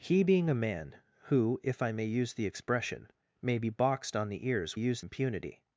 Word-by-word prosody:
he 185 +4 +5
being 185 -3 +5
a 145 - +4
man 105 - -3 0.3
who, 125 -3 +3
if 130 -2 -2
I 120 -3 +1
may 110 0 -2
use 120 +2 0
the 110 -4 -2
expression, 120 +4 -2 0.3
may 125 -2 0
be 115 0 -1
boxed 130 +2 +1
on 105 0 0
the 100 +5 -6
ears 125 -3 -1
use 120 +2 -1
impunity. 120 +6 -4
120 Hz, 200 wpm, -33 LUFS, 110-130 Hz, 0.3 s, he